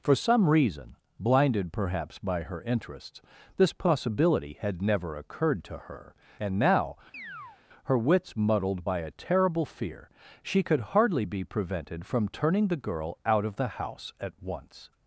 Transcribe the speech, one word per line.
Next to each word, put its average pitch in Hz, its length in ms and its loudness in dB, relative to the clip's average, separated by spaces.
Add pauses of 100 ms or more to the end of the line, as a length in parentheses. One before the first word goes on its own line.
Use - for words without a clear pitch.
For 143 140 4
some 226 340 4
reason, 90 460 2 (240)
blinded 117 520 2
perhaps 90 460 -4
by 90 240 -4
her 82 220 -8
interests, 107 580 -6 (360)
this 190 140 4
possibility 120 880 0
had 98 220 -4
never 90 340 0
occurred 98 500 -4
to 80 120 -12
her; - 380 -16 (240)
and 98 180 -2
now, 113 380 2 (920)
her 131 120 2
wits 147 380 2
muddled 98 500 2
by 92 160 -2
a 80 120 -6
terrible 180 540 0
fear, 78 440 -8 (340)
she - 180 2
could 143 300 0
hardly 196 320 4
be 95 220 -4
prevented 87 600 -4
from 113 240 0
turning 190 420 0
the 175 60 0
girl 82 480 -6
out 107 220 2
of 104 80 -4
the 131 140 -2
house - 520 -10
at 98 220 -8
once. 87 480 -10 (160)